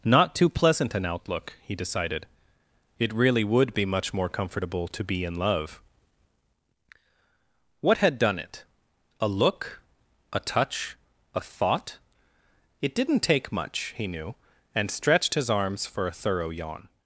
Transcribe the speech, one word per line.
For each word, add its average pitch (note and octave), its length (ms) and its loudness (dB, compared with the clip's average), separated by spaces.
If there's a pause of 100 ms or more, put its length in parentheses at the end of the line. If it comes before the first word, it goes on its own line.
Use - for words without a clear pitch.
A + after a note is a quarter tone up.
Not C#3 300 6
too F3 160 4
pleasant D3+ 460 2
an F#2 100 -2
outlook, F2 560 -6
he - 140 -8
decided. E2+ 500 -4 (720)
It A2 160 0
really A#2+ 300 4
would A#2 300 2
be G#2 120 0
much F#2+ 280 -2
more F#2 160 -2
comfortable F2+ 580 -4
to - 160 -8
be F#2 200 -2
in E2+ 140 -6
love. F2 440 -2 (2000)
What F#3+ 180 4
had C#3+ 180 4
done G#2 220 2
it? - 240 -14 (560)
A A2 80 0
look, G#2 540 -2 (520)
a G2+ 60 -2
touch, - 580 -2 (380)
a F2+ 60 0
thought? - 560 -2 (840)
It C#3+ 140 -2
didn't C4 260 2
take - 300 0
much, - 440 -6
he G#2+ 120 -6
knew, E2+ 280 -8 (380)
and G#2 160 -2
stretched - 460 2
his C3 140 -2
arms G2 360 0
for F#2+ 220 -4
a F2 40 -4
thorough F2+ 380 -2
yawn. E2 380 -10 (180)